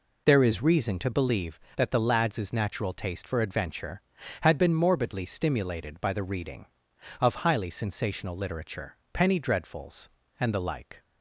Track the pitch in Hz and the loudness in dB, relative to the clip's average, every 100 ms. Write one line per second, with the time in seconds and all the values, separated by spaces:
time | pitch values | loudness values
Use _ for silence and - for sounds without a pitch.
0 | _ _ - 143 123 104 143 170 117 92 | _ _ 6 8 6 4 4 4 2 -2
1 | 131 117 127 110 85 - - - 127 120 | 0 0 2 0 -2 -8 -12 -2 0 2
2 | 113 117 113 110 101 117 104 - 101 - | 2 2 2 -2 -4 -2 -2 -2 -4 -4
3 | 101 87 - 123 110 107 87 - 78 90 | -6 -6 -2 -2 0 -2 -2 -6 -8 -10
4 | _ _ - - 156 151 175 160 175 165 | _ _ -18 2 2 4 2 4 2 2
5 | 120 98 90 - 156 127 90 85 - 76 | 0 -2 -6 -2 0 0 -2 -4 -8 -4
6 | 101 95 95 95 82 - 104 _ _ _ | -4 -2 -4 -4 -6 -12 -18 _ _ _
7 | - - 127 - 170 135 90 - 104 - | -20 2 2 2 0 0 -2 -4 -6 -2
8 | 110 - 92 90 95 82 - - 69 - | -4 -4 -6 -6 -6 -6 -8 -10 -12 -16
9 | _ - 185 185 131 95 - - 69 - | _ 0 2 2 0 0 -2 -12 -10 -12
10 | - _ _ _ 120 104 87 73 - - | -12 _ _ _ 0 0 -2 -6 -12 -20
11 | _ _ | _ _